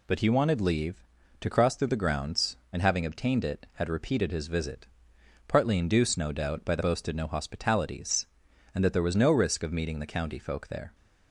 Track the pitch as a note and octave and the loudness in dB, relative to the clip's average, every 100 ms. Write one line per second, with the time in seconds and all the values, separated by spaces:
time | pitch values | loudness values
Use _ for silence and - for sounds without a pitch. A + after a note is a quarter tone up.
0 | - F#2 A2 B2+ D3+ C#3 F#2 D#2 D#2+ - | -2 2 4 4 2 2 2 2 -2 -6
1 | - _ _ - - - B2 - B2+ B2 | -18 _ _ -8 0 4 4 2 -2 0
2 | F2 D2 D2 F2 - - _ F2+ F#2+ F2+ | 0 0 -2 -4 -4 -6 _ 0 2 2
3 | E2 - B2+ C3 D#2+ D2 - - E2 D#2+ | -2 -4 -2 0 -2 -6 -12 -6 -4 -2
4 | - C3 F2+ E2 D2+ E2+ C#2+ - - _ | -2 -2 0 -2 -2 -2 -2 -10 -18 _
5 | - - - - - D3 A#2 F#2+ E2+ A2 | -20 -20 -20 -20 2 2 4 0 4 4
6 | A#2+ - D2+ D2 D2 D#2 - E2 E2+ E2+ | 4 0 -2 -2 -4 -4 -2 0 2 0
7 | - D#2+ D#2 D#2 - - - A2 D2+ C2 | -2 -4 -4 -4 -6 -4 0 0 -2 -8
8 | - - - _ _ _ _ F#2+ F#2+ F2+ | -4 -6 -6 _ _ _ _ 0 0 2
9 | F2 F#2+ C3+ D3 E2+ - D#2+ E2 D#2+ D#2 | 0 2 4 4 2 -2 -4 -4 -4 -6
10 | D2+ E2+ D#2+ - - C#2+ - - D#2+ _ | -6 -4 -4 -6 -8 -8 -8 -12 -12 _
11 | _ _ _ | _ _ _